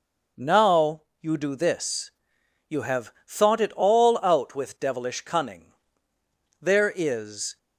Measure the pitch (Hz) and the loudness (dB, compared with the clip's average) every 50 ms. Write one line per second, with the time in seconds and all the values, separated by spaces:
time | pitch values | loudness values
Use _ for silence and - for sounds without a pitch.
0 | _ _ _ _ _ _ _ - 123 147 180 208 220 202 175 165 156 151 160 156 | _ _ _ _ _ _ _ -12 -4 2 4 4 6 6 6 4 4 2 -2 -8
1 | _ _ _ _ - 160 156 147 151 143 139 123 165 170 123 - - - - - | _ _ _ _ -4 -4 -2 -2 -2 -6 -4 0 0 0 0 -2 -6 -8 -8 -8
2 | - - _ _ _ _ _ _ _ _ _ _ _ _ 156 143 110 127 131 127 | -10 -14 _ _ _ _ _ _ _ _ _ _ _ _ -8 -6 -4 -4 -4 -4
3 | 110 - _ _ _ _ - - 208 208 220 220 214 - - - 180 196 220 233 | -6 -10 _ _ _ _ 0 2 2 2 4 0 -2 -4 -2 -2 0 2 4 4
4 | 233 233 233 226 185 185 170 143 117 - - 139 131 - - _ - 135 127 127 | 4 4 2 2 2 2 2 2 0 -4 -8 -10 -10 -10 -10 _ -6 -4 -4 -4
5 | 123 123 120 - - - - 170 147 113 95 85 80 67 _ _ _ _ _ _ | -6 -8 -8 -10 -10 -4 -4 -4 -4 -4 -12 -18 -20 _ _ _ _ _ _ _
6 | _ _ _ _ _ _ _ _ _ _ _ _ 143 165 196 208 208 202 - 190 | _ _ _ _ _ _ _ _ _ _ _ _ 0 2 2 2 2 0 -2 -4
7 | 165 147 123 113 107 104 104 104 - - - _ _ _ _ | -4 -2 -2 -4 -8 -12 -12 -10 -10 -10 -12 _ _ _ _